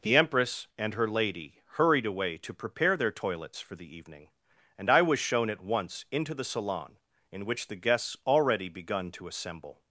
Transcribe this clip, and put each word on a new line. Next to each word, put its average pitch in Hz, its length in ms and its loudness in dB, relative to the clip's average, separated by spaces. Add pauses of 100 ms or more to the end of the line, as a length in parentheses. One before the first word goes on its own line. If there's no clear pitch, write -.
The 214 140 6
Empress - 500 2 (120)
and 107 160 -2
her 113 120 2
lady 101 540 -2 (120)
hurried 151 340 4
away 92 300 -2
to - 180 -12
prepare 170 420 0
their 120 140 0
toilets 85 480 -4
for - 160 -14
the 80 200 -16
evening, 78 340 -18 (460)
and 98 140 -2
I 151 140 8
was 156 160 4
shown 117 280 2
at 104 140 -4
once 98 500 -2
into 151 220 -2
the 131 100 -6
salon, 98 540 -4 (340)
in 98 140 -8
which 120 220 -4
the 107 80 -8
guests 117 500 0
already 131 420 2
begun 90 440 -6
to 90 160 -14
assemble. 82 520 -10 (120)